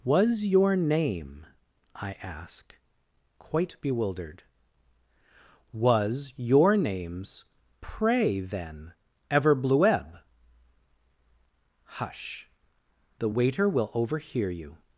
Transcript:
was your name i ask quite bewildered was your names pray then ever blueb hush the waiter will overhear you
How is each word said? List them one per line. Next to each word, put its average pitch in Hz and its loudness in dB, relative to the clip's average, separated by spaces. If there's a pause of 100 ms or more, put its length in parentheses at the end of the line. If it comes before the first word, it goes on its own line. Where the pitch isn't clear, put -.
was 208 2
your 196 4
name 117 -2 (500)
i 98 -8 (100)
ask 85 -12 (640)
quite - -4
bewildered 95 -4 (1300)
was 117 0
your 139 4
names 92 -4 (360)
pray 220 0
then 85 -8 (360)
ever 147 4
blueb 135 2 (1600)
hush - -12 (680)
the 113 -2
waiter 127 0
will 127 0
overhear 117 -2
you 80 -10 (180)